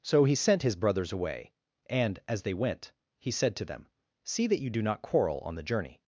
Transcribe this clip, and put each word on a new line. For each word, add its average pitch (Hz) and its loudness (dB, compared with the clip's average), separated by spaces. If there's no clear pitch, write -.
So 147 6
he 139 6
sent 185 2
his 117 2
brothers 92 2
away, 82 -6
and, 117 0
as 110 -4
they 98 -4
went, 104 -4
he - -6
said 120 -2
to - -6
them, 64 -12
"See - -2
that 208 2
you 131 -4
do 110 0
not 107 -2
quarrel 90 2
on 85 -6
the 82 -8
journey!" 87 -4